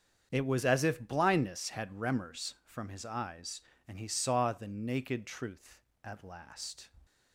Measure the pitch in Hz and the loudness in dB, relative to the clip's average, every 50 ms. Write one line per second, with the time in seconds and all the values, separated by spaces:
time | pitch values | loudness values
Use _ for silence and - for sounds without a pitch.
0 | _ _ _ _ _ _ - 131 135 131 131 127 117 127 127 135 143 160 151 - | _ _ _ _ _ _ 0 0 2 4 2 4 6 6 6 6 6 2 2 0
1 | 117 - 131 143 170 190 190 170 123 95 87 - - - - 110 110 95 98 101 | -6 -2 2 4 6 6 6 6 4 2 0 -6 -8 -6 -4 -6 -6 -6 -4 -2
2 | 113 127 131 117 92 82 78 - - - - _ _ _ - 123 107 98 98 95 | 0 2 2 0 -2 -4 -10 -8 -8 -8 -10 _ _ _ -10 -8 -8 -8 -8 -10
3 | 101 113 110 120 117 90 82 85 87 - - - _ _ _ _ _ - 98 92 | -10 -6 -4 -4 -4 -4 -8 -10 -10 -10 -10 -10 _ _ _ _ _ -14 -10 -10
4 | 110 107 - - - 135 123 123 123 117 113 - 110 101 101 104 110 120 123 135 | -6 -4 -2 0 2 4 4 4 4 4 2 -2 -6 -8 -6 -4 -2 0 -2 -2
5 | 127 - 131 117 104 - - - 131 107 92 - - - - _ _ _ _ _ | 0 -2 -4 -4 -4 -10 -8 -6 -6 -6 -8 -12 -20 -20 -20 _ _ _ _ _
6 | - 107 104 104 - 92 87 85 80 - - - - - - - - - _ - | -12 -12 -12 -12 -12 -14 -14 -14 -14 -16 -12 -10 -10 -10 -10 -12 -18 -20 _ -20
7 | - _ _ _ _ _ | -20 _ _ _ _ _